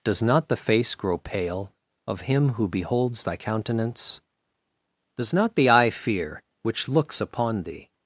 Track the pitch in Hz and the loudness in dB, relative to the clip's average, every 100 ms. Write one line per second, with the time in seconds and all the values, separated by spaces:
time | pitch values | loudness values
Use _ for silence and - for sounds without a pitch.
0 | - 98 113 147 - - - 113 120 - | 0 0 4 2 2 -2 2 2 0 -4
1 | 98 87 - 101 87 90 101 _ _ _ | -2 -4 -4 -6 -4 -4 -8 _ _ _
2 | - 98 - 135 143 113 104 95 87 123 | -8 -8 0 2 2 0 -2 -2 -2 -2
3 | 123 117 - 85 - 110 107 117 113 120 | -2 -4 -8 -6 -4 -4 -2 -2 -2 -4
4 | - - _ _ _ _ _ _ _ _ | -8 -10 _ _ _ _ _ _ _ _
5 | _ - 117 180 220 - 127 120 120 - | _ -8 -2 0 2 4 6 8 6 0
6 | - 98 78 - _ _ 113 - - 143 | -2 -2 -4 -8 _ _ -4 -4 0 0
7 | 147 - 104 - 117 110 82 76 - _ | 0 -6 -6 -2 -2 -2 -6 -12 -16 _